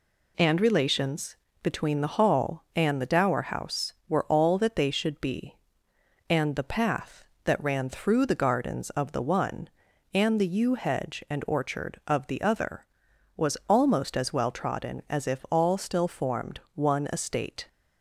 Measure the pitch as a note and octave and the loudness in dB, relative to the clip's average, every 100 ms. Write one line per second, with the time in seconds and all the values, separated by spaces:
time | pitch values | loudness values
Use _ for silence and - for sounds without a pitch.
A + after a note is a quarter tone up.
0 | _ _ _ - E3 E3 A3+ F#3+ C#3+ - | _ _ _ 2 4 6 4 4 2 0
1 | C#3 C#3 - - _ _ E3+ - D#3 D3 | -2 -4 -10 -14 _ _ -4 -2 0 0
2 | C#3+ - G#3+ C#3+ - D#3+ _ - D#3+ C#3+ | 0 4 4 4 2 -6 _ 0 2 0
3 | B2+ E3 G3 C3 - - - - - _ | 2 4 4 2 -2 -6 -6 -6 -6 _
4 | _ D#3 - D#3 D#3+ F#3+ A3 - C#3+ - | _ -2 2 4 4 4 0 2 0 0
5 | D#3+ C#3+ C#3 - C#3 _ _ _ _ _ | -4 -4 -6 -6 -10 _ _ _ _ _
6 | _ _ _ E3 D3+ C#3+ C3+ G#3+ A3+ C#3+ | _ _ _ 0 2 -2 -4 -2 0 -2
7 | - - - _ - - D3 C#3 C3 - | -6 -20 -20 _ -2 0 0 -2 -2 -4
8 | - A#3+ C4+ - C3 B2 B2+ B2 B2 - | 0 2 2 2 2 0 -2 -6 -6 -4
9 | C#3 C#3 B2+ F#3+ C#3 - E3+ _ _ _ | -4 -4 0 0 0 -6 -14 _ _ _
10 | _ F#3+ A3 A3 F#3 F#3+ A#3+ B3+ E3+ B2+ | _ 0 2 2 0 2 0 0 -2 -2
11 | - - - D3 - D3 C3 - - - | -4 -12 -8 -6 -2 -2 -2 -6 -8 -10
12 | - D3 C#3 C3+ G3+ A3 - - _ _ | -2 -2 -2 -2 -2 -2 -4 -8 _ _
13 | _ _ _ - D#3 - - A3 C#4 D#3+ | _ _ _ -2 -2 -2 4 4 6 2
14 | C#3 C3 B2+ C#3 A#2+ - B2 B2+ B2 B2+ | 0 -4 -2 0 -2 -2 -6 -6 -6 -10
15 | - C#3+ C3+ C3 - E3 E3+ F#3+ - F3+ | -6 -4 -2 -6 -2 0 2 0 -2 -2
16 | F3 - C3+ A#2 - C#3+ _ - D3 C#3+ | -2 -4 -4 -4 -8 -14 _ -2 0 2
17 | C#3+ - - A#2 A2+ - - _ _ _ | -2 -6 -4 -4 -6 -10 -16 _ _ _